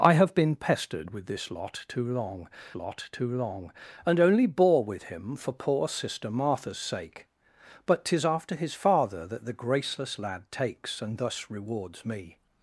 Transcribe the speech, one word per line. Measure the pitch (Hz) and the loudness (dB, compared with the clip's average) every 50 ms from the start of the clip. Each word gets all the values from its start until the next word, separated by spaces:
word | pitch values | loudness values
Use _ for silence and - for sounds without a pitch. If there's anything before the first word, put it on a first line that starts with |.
| - | 8
I | 170 170 | 8 8
have | 151 190 175 - | 8 6 6 6
been | 180 160 156 147 | 2 2 2 2
pestered | - - - 143 - - - - 82 78 90 | 0 0 0 0 0 0 -8 -8 -8 -8 -8
with | 98 104 92 | -10 -10 -8
this | 98 101 95 - - | -8 -8 -8 -8 -10
lot | - 85 90 - - - - | -8 -8 -8 -10 -10 -14 -14
too | - - 123 120 120 | -8 -6 -6 -4 -2
long | 123 123 110 95 98 92 82 - - - - - - | -2 -4 -4 -6 -8 -10 -12 -14 -18 -20 -20 -14 -12
lot | 87 87 98 - - - - | -8 -8 -8 -8 -10 -14 -14
too | - - 127 120 123 | -8 -6 -4 -2 -2
long, | 127 123 107 95 98 90 82 _ - - - - - - | -2 -4 -4 -6 -8 -12 -14 _ -20 -20 -20 -20 -4 0
and | 175 170 170 | 2 6 6
only | 170 180 202 226 254 | 6 6 8 6 4
bore | 208 143 - 180 185 165 139 107 | 4 6 6 6 8 8 6 4
with | 104 101 - - | 0 -6 -8 -8
him | - 90 82 90 107 143 - | -12 -12 -10 -8 -8 -8 -6
for | - - 127 | -6 -8 -6
poor | _ - 147 139 139 156 156 | _ 0 0 2 2 0 -2
sister | - - - 104 - - - 110 | -4 -6 -6 -6 -8 -8 -8 -4
Martha's | 107 123 139 147 139 - - 107 95 - | -2 0 0 0 0 0 -2 -10 -10 -8
sake; | - - 123 98 85 80 _ - - _ _ _ _ _ _ _ - - - - _ | -6 -6 -6 -6 -8 -10 _ -20 -20 _ _ _ _ _ _ _ -20 -20 -20 -10 _
but | - 180 - _ | 2 2 2 _
'tis | - 180 160 139 | 0 0 2 2
after | 160 156 165 - - 175 | 2 0 0 -4 -6 -6
his | 147 170 143 - | -4 -4 -6 -6
father | - - 196 190 160 131 101 98 85 82 | 2 4 6 6 6 4 2 -2 -8 -8
that | 87 113 117 113 | -8 -8 -8 -6
the | 117 120 | -8 -8
graceless | - 120 120 135 143 139 - - - 135 - - - | -6 0 0 0 0 0 -4 -6 -6 -8 -8 -6 -6
lad | 104 101 95 90 95 _ | -6 -6 -6 -8 -12 _
takes, | - - 135 110 - _ - - - - | -4 -4 -2 -4 -4 _ -10 -10 -8 -6
and | 117 107 113 - | -6 -6 -4 -4
thus | 123 117 - - - _ | -4 -4 -4 -6 -10 _
rewards | 110 104 101 107 117 107 92 90 85 - - | -10 -10 -6 -6 -6 -6 -6 -8 -14 -10 -8
me.' | 110 110 101 90 82 - _ _ _ _ _ | -8 -8 -8 -10 -16 -20 _ _ _ _ _